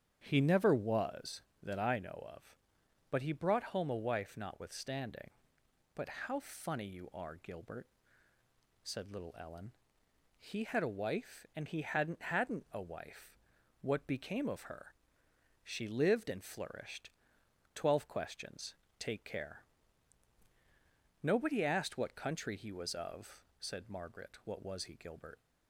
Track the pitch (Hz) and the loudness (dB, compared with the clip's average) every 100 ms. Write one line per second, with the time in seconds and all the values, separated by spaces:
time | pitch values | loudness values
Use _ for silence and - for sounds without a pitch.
0 | _ _ - 143 143 190 214 131 104 110 | _ _ 4 6 8 8 8 6 6 4
1 | - - - - _ _ - 98 113 120 | 4 -2 -10 -12 _ _ -2 2 4 2
2 | 90 - - - - - _ _ _ _ | 0 -8 -8 -12 -18 -20 _ _ _ _
3 | _ 135 143 147 170 226 - 190 160 117 | _ 0 0 2 4 4 4 0 2 2
4 | 113 113 98 - 98 - 92 - - 135 | 2 2 0 -4 -6 -6 -8 -6 -4 -2
5 | 123 - - _ _ _ _ _ _ - | -2 -6 -14 _ _ _ _ _ _ -8
6 | - - - 269 - - - 139 101 90 | -6 -6 -2 -2 -4 -8 -2 -2 -2 -6
7 | 90 92 82 82 - 85 - 110 - _ | -8 -6 -6 -6 -8 -10 -6 -8 -8 _
8 | _ - _ _ _ _ _ _ - - | _ -20 _ _ _ _ _ _ -6 -6
9 | 95 101 85 - 82 85 104 - _ _ | -4 -6 -8 -10 -10 -8 -12 -14 _ _
10 | _ _ _ _ - 208 220 240 143 98 | _ _ _ _ -6 -4 0 2 2 0
11 | 107 175 - - - 156 151 160 143 156 | 0 0 -2 -18 -10 -6 -2 -2 0 2
12 | 151 170 - 175 254 180 - 107 90 82 | 2 -2 0 2 2 -2 -4 -8 -6 -8
13 | - - - - _ _ _ _ 131 147 | -10 -14 -20 -20 _ _ _ _ 0 0
14 | - 131 - 220 277 95 - - - _ | 2 -4 0 -2 0 -2 -6 -12 -12 _
15 | _ _ _ _ _ _ - - 107 113 | _ _ _ _ _ _ -10 -4 0 6
16 | 165 233 - 98 - - 95 - - - | 6 6 2 -4 -6 -6 -6 -6 -10 -12
17 | - _ _ _ _ _ _ - 156 147 | -14 _ _ _ _ _ _ 2 6 6
18 | - - 82 - - - - - _ _ | 4 -2 -2 -6 -12 -10 -12 -12 _ _
19 | - 107 - 98 73 - - _ _ _ | -4 -4 -4 -4 -4 -10 -20 _ _ _
20 | _ _ _ _ - _ _ _ _ _ | _ _ _ _ -20 _ _ _ _ _
21 | _ _ 143 226 302 262 151 180 - - | _ _ 2 4 4 4 4 4 2 0
22 | 117 - 147 156 - 98 110 90 87 87 | -2 0 -2 -2 -2 -4 -4 -4 -2 -2
23 | 87 87 104 - _ _ - 95 107 98 | -4 -6 -12 -18 _ _ -6 -6 -6 -6
24 | 85 - 92 - - 98 98 95 - 76 | -6 -10 -14 -10 -6 -6 -4 -4 -6 -8
25 | 85 80 78 - _ _ | -12 -10 -12 -16 _ _